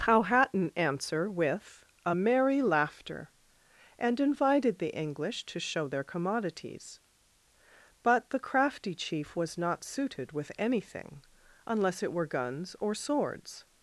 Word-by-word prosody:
Powhatan 225 - +5
answer 160 +2 0
with 185 +1 -2 0.2
"a 175 - +3
merry 260 +9 +4
laughter," 150 - 0 0.7
and 240 0 +1
invited 280 -3 +3
the 165 -3 -3
English 155 - -4
to 175 - -7
show 165 -4 -2
their 140 0 -3
commodities. 190 +6 -5 1.0
But 245 0 +4
the 270 - -1
crafty 265 - +1
chief 155 -2 -5
was 170 -1 -3
not 175 0 -1
suited 260 - -5
with 150 -1 -6
anything, 210 - -3 0.5
unless 195 -4 +1
it - - -2
were 170 -1 0
guns 140 +5 -5
or 210 0 -1
swords. 285 +6 -3
190 Hz, 125 wpm, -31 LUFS, 160-240 Hz, 1.0 s, Powhatan